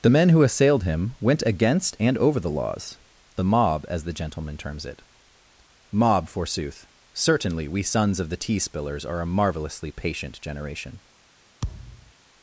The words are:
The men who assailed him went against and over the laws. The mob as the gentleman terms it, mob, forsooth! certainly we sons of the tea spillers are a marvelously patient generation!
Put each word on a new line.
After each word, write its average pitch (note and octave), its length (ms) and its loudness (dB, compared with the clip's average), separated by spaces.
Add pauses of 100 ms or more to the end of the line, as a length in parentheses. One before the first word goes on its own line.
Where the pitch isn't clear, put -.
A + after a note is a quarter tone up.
The A#2 60 8
men D#3 220 8
who D#3+ 140 8
assailed C3+ 420 4
him F2+ 340 -2
went C3 260 2
against A2+ 540 2
and A#2+ 200 2
over C#3+ 200 2
the D#2+ 120 -2
laws. A#1 480 -6 (360)
The F#2+ 80 -2
mob F#2 460 2
as D#2+ 160 -4
the E2+ 80 -6
gentleman D#2 440 -8
terms D2+ 280 -10
it, - 180 -14 (880)
mob, G2+ 380 2
forsooth! - 580 -6 (260)
certainly E2 540 0
we F#2+ 160 -2
sons G2+ 380 0
of E2 80 -4
the E2+ 80 -4
tea G#2 220 -2
spillers D2 460 -6
are E2+ 160 -6
a E2+ 60 -4
marvelously E2 640 -2
patient - 500 -8
generation! D2 600 -10 (1400)